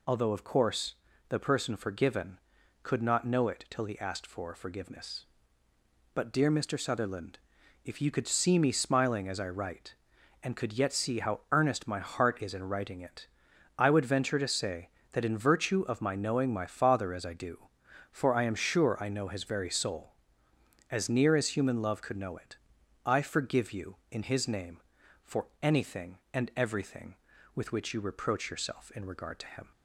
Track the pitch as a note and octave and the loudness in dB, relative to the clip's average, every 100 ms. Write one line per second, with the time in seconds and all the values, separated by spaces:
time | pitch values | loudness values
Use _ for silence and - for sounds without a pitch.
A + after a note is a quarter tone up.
0 | - A#2+ A2+ G2+ - C#3 A2 - - - | -2 0 2 0 0 2 4 2 -6 -10
1 | _ _ _ A#2 - C3+ - G#2 A2 G2+ | _ _ _ -2 2 2 2 -4 -6 2
2 | C3+ G#2 F2 F#2 _ _ _ _ - B2 | 2 2 -6 -12 _ _ _ _ -2 0
3 | A2+ A#2+ A#2+ B2 A#2 F#2 - - G#2+ G2+ | 4 2 4 2 2 0 -10 -8 -8 -6
4 | G2 F2+ - - E2+ E2+ F#2+ F#2+ F2+ - | -6 -6 -10 -10 -10 -8 -10 -8 -10 -14
5 | - - - _ _ _ _ _ _ _ | -12 -14 -14 _ _ _ _ _ _ _
6 | _ - A#2 C3 D3 D3+ C#3+ D3 - A#2 | _ -6 -4 2 2 2 0 -6 -2 -2
7 | G#2 F#2 E2 - _ _ _ _ - - | -2 -4 -10 -18 _ _ _ _ -14 -4
8 | C#3+ C3+ A#2+ - F3+ F3+ C#3+ - - C3 | -2 -2 -2 0 4 6 4 2 2 4
9 | C3 A2 F#2+ F#2+ F#2+ F#2 F#2+ E2 - - | 4 2 -2 -4 -4 -4 -6 -8 -16 -20
10 | _ _ _ _ C3 A2+ A#2 G#2+ C3+ - | _ _ _ _ -8 -4 -4 0 0 0
11 | - A#2 G#2+ G#2 _ D3 D3+ B2 - G2+ | -2 0 0 -2 _ 4 4 0 -4 -6
12 | - - B2 A#2 G2+ F#2+ F#2+ G2 G2+ F2+ | -6 2 2 2 -8 -6 -4 -4 -4 -8
13 | F2 - - _ _ _ _ - C3 D#3 | -12 -16 -18 _ _ _ _ 2 6 6
14 | B2 C3+ C3 C#3+ C#3 - G#2 E2+ F2 _ | 6 2 2 0 0 -2 -2 -6 -10 _
15 | _ B2+ A#2 A2 B2 F3 - F#3+ - A#2+ | _ -2 0 2 4 4 4 0 0 -2
16 | G#2 G2 G#2 A#2+ C3 G2+ F2+ - B2+ B2+ | -2 -2 0 2 0 -2 -6 4 6 6
17 | G2 F2+ F2 E2+ F2 - - _ _ - | 2 -4 -8 -8 -10 -10 -18 _ _ -20
18 | - - C#3 A#2+ A#2 G#2+ - F3 C#3+ G2 | -20 2 4 4 2 0 0 4 4 2
19 | G#2 G2+ G2 F#2+ - G#2 F2+ - A2 D#2+ | -4 -4 -4 -6 -4 -4 -2 -2 -2 -6
20 | - _ _ _ _ _ _ _ _ A#2 | -12 _ _ _ _ _ _ _ _ -4
21 | G2 A#2+ D3 D#3 - D#3 C3+ A#2+ G#2+ G#2 | 2 4 6 6 2 0 2 2 -2 -2
22 | - G2 F#2+ E2 - - _ _ _ _ | -6 -8 -8 -10 -16 -20 _ _ _ _
23 | - C3 D3 D#3+ C3 B2+ G#2+ G2 E2+ - | 0 0 2 -2 2 0 0 -8 -10 -16
24 | _ A2+ G#2+ C3 B2 G#2 F2 E2 _ _ | _ -8 -2 -2 0 -4 -6 -16 _ _
25 | _ _ _ A2+ - _ D3 D3+ - G2 | _ _ _ -6 -6 _ 2 2 0 -8
26 | F2 F#2 _ C3 A#2+ - A#2+ G#2+ F#2 - | -10 -16 _ -4 -4 -2 -2 -2 -6 -14
27 | F#2 F#2 _ - - - A2 A2 - A2+ | -18 -20 _ -20 -10 -8 -4 -4 -4 -4
28 | G2+ - - G#2 - - - - - A#2 | -6 -4 -2 -2 -4 -8 -8 -10 -14 -12
29 | F#2 F2+ E2 E2 - - G#2 _ | -10 -10 -12 -12 -16 -16 -18 _